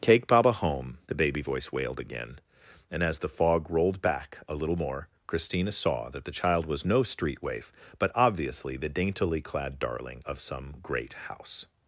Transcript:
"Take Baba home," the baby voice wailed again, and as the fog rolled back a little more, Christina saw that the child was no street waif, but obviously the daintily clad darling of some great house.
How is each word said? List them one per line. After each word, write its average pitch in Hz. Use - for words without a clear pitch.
"Take 113
Baba 120
home," 67
the -
baby 76
voice 67
wailed 65
again, 60
and 82
as 80
the 76
fog 82
rolled 87
back 69
a 78
little 78
more, 71
Christina 90
saw 62
that 67
the -
child 85
was 76
no 110
street 76
waif, 60
but 98
obviously 78
the 71
daintily 87
clad 69
darling 62
of -
some 67
great 60
house. -